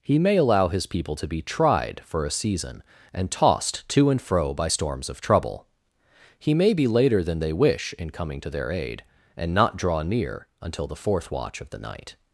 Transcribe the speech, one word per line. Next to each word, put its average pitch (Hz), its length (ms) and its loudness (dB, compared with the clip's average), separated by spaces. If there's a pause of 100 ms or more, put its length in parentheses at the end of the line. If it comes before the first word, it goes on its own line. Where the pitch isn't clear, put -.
He 139 160 2
may 196 180 2
allow 113 320 4
His 90 200 -2
people 78 280 -4
to - 140 -6
be 80 140 -4
tried 85 640 0
for 78 200 -4
a 87 60 -4
season, - 520 -4 (300)
and 92 200 -4
tossed - 580 2
to 143 200 4
and 131 120 0
fro 78 320 0
by 82 140 -2
storms 71 440 -4
of 71 120 -12
trouble. 57 460 2 (680)
He - 160 0
may 185 200 4
be 151 140 2
later 117 360 4
than 82 160 -2
they 78 140 0
wish - 440 0
in 80 140 -8
coming 73 300 -6
to 73 100 -10
their 69 200 -6
aid, 67 320 -6 (340)
and 85 180 -4
not 104 220 2
draw 82 260 0
near 90 440 -4 (140)
until 80 260 -6
the" 78 80 -8
fourth 95 360 -2
watch 60 300 -6
of - 100 -14
the 52 80 -12
night." 53 360 -14 (180)